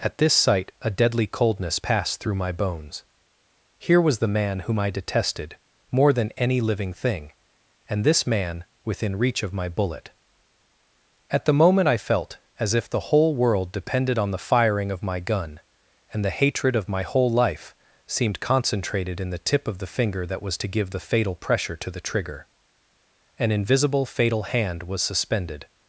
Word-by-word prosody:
At - - -3
this 155 -1 +5
sight 95 -2 +5
a 115 - -1
deadly 115 +1 +2
coldness 105 -9 0
passed - - -1
through 105 -2 -2
my 90 -1 -3
bones. 85 -5 -5 0.7
Here 175 0 +5
was 150 -10 +3
the 115 - +1
man 100 -2 -1
whom 110 +4 -2
I 100 0 0
detested 95 -1 -3 0.3
more 140 +3 +6
than 115 -3 -1
any 125 0 +1
living 105 -4 -2
thing, 90 - -4 0.6
and 105 0 -2
this 160 +2 +5
man 90 -7 -2 0.2
within 100 -2 -3
reach 125 -1 0
of 100 - -4
my 90 -3 -4
bullet. 85 -5 -4 1.2
At - - 0
the 150 - +4
moment 175 +3 +6
I 120 - +3
felt - - -2 0.2
as 110 0 0
if 115 -3 0
the - - -3
whole 155 0 +5
world 105 -7 +1
depended 130 +5 -1
on 100 -2 0
the 95 - -3
firing 105 -2 +2
of 95 0 -6
my 90 -2 -3
gun, 90 -6 -4 0.5
and 105 -1 -2
the 100 - +1
hatred 135 -2 +2
of 105 -2 -4
my 95 -1 -2
whole 125 +4 +1
life 120 +1 0 0.3
seemed 110 -5 -1
concentrated 100 -8 -1
in 90 -1 -5
the 90 - -4
tip 140 - 0
of 100 -3 -4
the 95 - -7
finger 95 -4 -2
that 95 +1 -6
was 95 -4 -3
to 100 - -4
give 100 -1 -2
the 95 - -5
fatal 110 -6 0
pressure - - -1
to - - -8
the - - -10
trigger. - - -5 0.9
An 110 - +1
invisible 135 +6 +2
fatal 115 -3 0
hand 90 -7 -2
was 95 +1 -4
suspended 90 -6 -1
105 Hz, 180 wpm, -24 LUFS, 95-120 Hz, 1.2 s, more